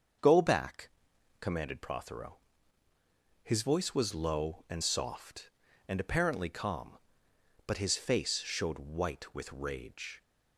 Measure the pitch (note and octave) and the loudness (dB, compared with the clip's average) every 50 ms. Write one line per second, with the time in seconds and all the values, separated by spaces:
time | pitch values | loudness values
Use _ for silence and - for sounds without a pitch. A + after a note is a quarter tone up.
0 | _ _ _ _ - C#3+ D#3+ F3+ E3+ - A#2+ D2+ C2 C#2 - - - - _ _ | _ _ _ _ 8 10 10 10 8 6 2 2 2 -4 -10 -14 -20 -20 _ _
1 | _ _ _ _ _ _ _ _ - G#2 E2+ E2 D2+ C#2 C2+ - - - C2+ B1 | _ _ _ _ _ _ _ _ -2 -2 0 0 -2 -4 -6 -8 -6 -4 -4 -6
2 | - - A1+ A1+ - - - _ _ _ _ _ _ _ _ _ _ _ _ _ | -4 -8 -10 -10 -10 -12 -14 _ _ _ _ _ _ _ _ _ _ _ _ _
3 | _ _ _ _ _ _ _ _ _ - A#2+ G#2+ - C3 D3+ F3+ F3+ - - C#3 | _ _ _ _ _ _ _ _ _ 0 0 2 4 2 2 2 0 0 0 0
4 | A#2+ G2+ F2 D#2+ D#2+ D#2+ D#2 D2+ D#2 D#2+ D#2+ - - - E2+ E2 - - - - | 0 0 0 0 0 2 2 2 0 -2 -4 -8 -10 -8 -6 -2 0 0 0 0
5 | C2 B1 - - - - - - - - _ _ _ _ - _ _ - F#2+ F#2+ | -2 -4 -6 -10 -14 -16 -16 -18 -18 -18 _ _ _ _ -20 _ _ -4 -4 -4
6 | G2 - - D#3+ F3 E3+ C#3 - - - - - - G#2 F2 C2+ A1+ G#1+ - - | -2 0 0 2 2 2 0 0 -4 -4 -4 -4 -4 -2 -2 -4 -8 -12 -16 -20
7 | _ _ _ _ _ _ _ _ _ _ _ - _ - G#2+ F#2+ G2+ F#2 - - | _ _ _ _ _ _ _ _ _ _ _ -18 _ -6 -4 -2 0 0 0 -2
8 | - - B2+ G#2 D2+ - - - - - - - G2+ E2 D2+ C#2+ C#2 C#2+ D#2 E2 | 2 2 2 2 2 0 -4 -4 -4 -4 -4 -2 -2 -2 -2 -4 -8 -6 -2 -2
9 | F2 E2 C#2 - - - - C#2 C2+ - C#2 C2+ C#2 C#2+ C2+ B1+ B1 - - - | -2 -2 -2 -8 -14 -10 -8 -8 -8 -8 -8 -6 -6 -4 -6 -6 -10 -14 -12 -12
10 | - - - - _ _ _ _ _ _ _ | -12 -12 -12 -14 _ _ _ _ _ _ _